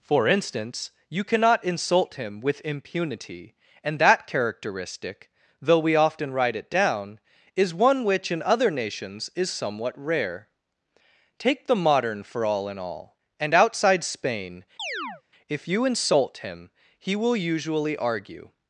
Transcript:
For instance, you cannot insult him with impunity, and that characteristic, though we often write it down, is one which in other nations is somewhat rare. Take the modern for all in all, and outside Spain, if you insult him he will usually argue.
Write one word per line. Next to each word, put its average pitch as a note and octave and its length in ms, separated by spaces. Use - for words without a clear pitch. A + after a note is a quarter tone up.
For B2+ 260
instance, C3 640
you F#3 140
cannot A3+ 400
insult F3+ 520
him G#2+ 260
with C#3 240
impunity, C#3+ 880
and D#3 160
that F#3+ 280
characteristic, G2+ 1000
though E3 180
we D#3+ 160
often D3+ 380
write B2 220
it G#2 140
down, A2+ 500
is F#3 180
one B3+ 300
which F#3+ 280
in E3 100
other A3+ 300
nations G#2+ 640
is F3+ 160
somewhat A2 460
rare. C3 500
Take - 300
the B3+ 80
modern B2+ 480
for A2+ 220
all G2+ 220
in G2+ 100
all, F2+ 380
and D3+ 140
outside F#3+ 500
Spain, F#2+ 600
if D3 200
you G#3+ 180
insult E3+ 520
him F2 320
he F#3+ 160
will A#3 220
usually D#3 600
argue. G#2 540